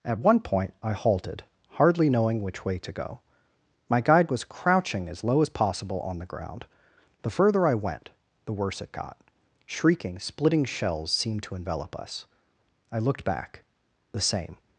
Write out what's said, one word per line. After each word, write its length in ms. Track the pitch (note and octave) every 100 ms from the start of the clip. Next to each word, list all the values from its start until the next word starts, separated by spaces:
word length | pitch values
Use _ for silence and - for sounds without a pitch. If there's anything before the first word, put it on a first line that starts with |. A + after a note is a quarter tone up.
At 160 | C3 G#2+
one 200 | E3 A3+
point 340 | - F#2+ F#2+ _
I 120 | A2
halted, 500 | G#2 A#2+ F#2+ - - - _ _
hardly 380 | - D#3 E3+ D#3
knowing 320 | B2 A2+ A2+
which 240 | G2 -
way 140 | G2 F#2
to 120 | -
go; 280 | - - - _ _ _ _ _ _ _
my 140 | B2
guide 300 | A#2 D#3+ E3+
was 120 | B2+
crouching 640 | - - F3+ F#3 - G2+ F2
as 160 | E2+
low 200 | A2+ C#3
as 80 | D3+
possible 500 | - G#2 - G2 F#2+
on 200 | - F2
the 120 | F2
ground. 320 | - D#2+ D#2 - _ _ _ _ _
The 80 | A#2
further 380 | - G3+ G3 E3+
I 60 |
went, 340 | A2+ G2+ D2 - _ _ _ -
the 80 |
worse 260 | G2+ G2 -
it 140 | -
got; 240 | - - - _ _ _ _ _
shrieking, 520 | - D#3+ E3+ F#2+ F2+
splitting 460 | - - D3+ D#3+
shells 480 | C3 - G2 D#2+ D#2+
seemed 320 | - A#2 G#2+
to 120 | - F#2
envelop 440 | F2 D#2+ D2+ -
us. 260 | - - - _ _ _ _ _ _
I 80 | A2+
looked 280 | A#2 C3 -
back. 380 | C#2+ - - _ _ _ _ _
The 80 | G#2
same. 340 | - G2+ D#2+ - _